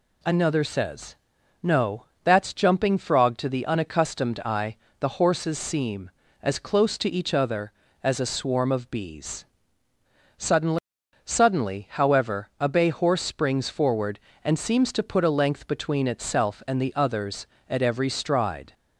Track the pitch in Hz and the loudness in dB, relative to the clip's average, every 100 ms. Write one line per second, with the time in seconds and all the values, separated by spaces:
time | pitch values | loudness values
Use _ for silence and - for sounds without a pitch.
0 | _ _ 165 175 165 156 147 - 95 71 | _ _ 0 2 2 2 -2 -2 -4 -6
1 | - - _ _ _ _ 175 147 110 107 | -18 -20 _ _ _ _ 0 2 2 -4
2 | _ _ - 190 - - 196 185 202 196 | _ _ 4 4 4 0 2 4 2 0
3 | - 147 123 120 139 131 123 160 160 170 | 2 4 4 2 -4 -4 -2 -2 0 0
4 | 160 - 123 113 117 107 107 - _ _ | 0 0 -4 -2 -2 -2 -4 -8 _ _
5 | 135 - 175 175 170 151 - 151 123 98 | -6 2 2 2 -4 -6 -4 -4 -4 -6
6 | 90 _ _ _ - - - 202 214 - | -12 _ _ _ -4 -4 0 2 2 0
7 | 175 175 - 143 127 107 104 _ _ _ | -2 -2 -2 0 0 -4 -8 _ _ _
8 | 135 131 127 - 135 127 127 131 120 117 | -2 0 -4 -4 -2 0 0 -2 -4 -8
9 | 92 76 - - - _ _ _ _ _ | -8 -12 -14 -14 -16 _ _ _ _ _
10 | _ _ _ _ - 165 165 160 _ _ | _ _ _ _ 0 0 2 -2 _ _
11 | _ _ - - 233 180 104 98 - - | _ _ -6 4 4 4 -2 -4 -10 0
12 | 139 139 117 101 104 _ 143 170 170 - | 4 4 2 -4 -6 _ 0 2 2 2
13 | 175 180 - - 143 135 123 - 143 110 | 0 0 -4 -2 0 0 -4 0 0 0
14 | 104 101 _ _ - 156 - 233 254 - | -4 -6 _ _ -2 -2 0 2 2 0
15 | - 190 165 147 143 143 - 143 - 143 | 0 0 2 2 0 -2 -6 -6 -2 0
16 | 131 113 - 139 104 - - 131 131 139 | 0 -2 -2 0 0 -4 -6 -2 -2 0
17 | 139 110 101 - - _ _ 127 123 117 | 0 -2 -6 -8 -16 _ _ 0 0 0
18 | 135 - - 135 104 76 65 _ _ | -4 -4 -2 0 0 -6 -14 _ _